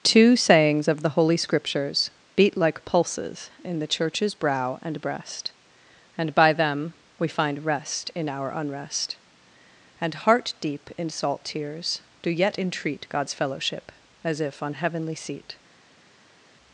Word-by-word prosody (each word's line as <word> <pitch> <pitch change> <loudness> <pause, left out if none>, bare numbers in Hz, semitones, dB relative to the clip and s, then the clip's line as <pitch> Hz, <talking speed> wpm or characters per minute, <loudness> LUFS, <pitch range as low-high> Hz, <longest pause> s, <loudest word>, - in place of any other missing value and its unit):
Two 230 +2 +9
sayings 150 -8 +6
of 155 -2 +1
the 165 - +3
Holy 165 +2 +4
Scriptures 145 -3 0 0.3
beat 195 +1 +5
Like 160 -5 +1
pulses 175 -3 -1
in 175 -2 -5
the 155 0 -4
Church's 165 +7 0
brow 130 -6 -1
and 155 -2 -7
breast; - - -6 0.6
And 160 -3 -3
by 160 0 +8
them 150 0 -1 0.3
we 165 - +1
find 150 -2 -2
rest 150 -3 -2
in 165 -3 -3
our 135 -1 -5
unrest, 145 -2 -4 0.9
And 165 -2 -2
heart 220 +9 +3
deep 145 -3 -6
in 170 -2 -5
salt 140 -3 -3
tears, 155 +2 -4 0.2
do 170 - 0
yet 185 +5 +1
entreat 175 -5 -4
God's 140 -2 -3
fellowship, 140 -3 -3 0.3
as 160 -2 -2
if 145 -1 -5
on 145 0 -4
heavenly 160 +1 -4
seat. 145 -2 -10
155 Hz, 145 wpm, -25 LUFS, 145-170 Hz, 0.9 s, Two